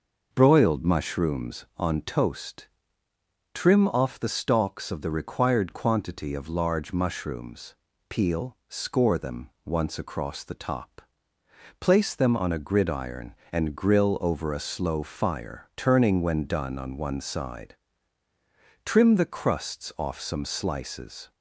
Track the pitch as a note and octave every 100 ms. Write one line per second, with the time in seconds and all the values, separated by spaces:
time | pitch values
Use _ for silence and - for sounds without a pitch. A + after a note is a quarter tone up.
0 | _ _ _ - C3+ D#3 G2+ C#2+ D#2+ E2
1 | - - E2 C#2 A#1+ - - - F2 D#2
2 | - - G#2 C2+ - - - _ _ _
3 | _ _ _ _ _ - F3 G3+ G3 B2
4 | C3 - A#2 - - A#2 G2 - - E2
5 | E2 D#2 - - B2+ A#2+ F#2 - A#2+ A2
6 | F#2 - D2+ C#2+ C#2+ E2+ E2+ E2 D2 F2
7 | F2+ - - B1 A#1+ A#1 - _ _ _
8 | _ - F#2 E2 B2+ _ _ - - B2+
9 | A#2+ E2 C2+ A#1+ B1 _ - E2 D#2+ -
10 | - - C#2+ - - - - C2+ - -
11 | _ _ _ _ _ _ - _ - G3
12 | G#3 - B2+ A2+ F2+ E2 D2+ G2+ F2 C#2+
13 | B1+ B1 A#1+ - _ E2+ D#2+ D2 F#2+ G#2
14 | G2+ G2 F2 D#2 D#2 D2 - - F2 D#2
15 | D2 - G2 C#2 A1+ A1 - - C3 C3
16 | A2+ F#2 E2+ D#2 D2 E2 C2 C2 C2 C2+
17 | D2 C#2 - E2 C2 A#1 G#1 - _ _
18 | _ _ _ _ _ _ _ _ - A3
19 | A#3 G#3 E3+ - C3 E2 - - - -
20 | D2 - - D#2 C#2+ - F#2+ C#2 C2 -
21 | A#1 - - _